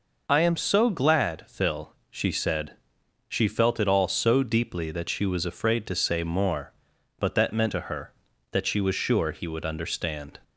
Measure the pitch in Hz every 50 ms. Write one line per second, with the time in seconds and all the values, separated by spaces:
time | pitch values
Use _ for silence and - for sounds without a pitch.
0 | _ _ _ _ _ - 143 151 170 175 170 - - - - 202 233 240 180 123
1 | 131 151 160 147 110 90 80 - - - - - 95 85 76 76 78 - _ _
2 | _ _ - - - 95 85 - - 90 80 78 78 - - _ _ _ _ _
3 | _ _ _ _ _ _ - - 113 101 - - 117 120 117 - 104 95 98 98
4 | 95 87 - - - 117 120 135 131 113 113 117 120 - - 87 82 80 78 87
5 | 85 - - - 104 95 90 87 85 87 - - - 113 113 117 107 - 90 -
6 | - - 87 85 85 82 82 92 101 95 82 73 69 - _ _ _ _ _ _
7 | _ _ _ _ 104 95 - 110 113 - - 113 113 110 - 87 - - 78 71
8 | 67 - _ _ _ _ _ _ _ _ - 98 - - - 107 98 95 92 -
9 | - - 123 101 82 78 78 - 85 82 80 78 73 80 80 78 80 - - -
10 | - 82 78 73 71 73 - - _ _ _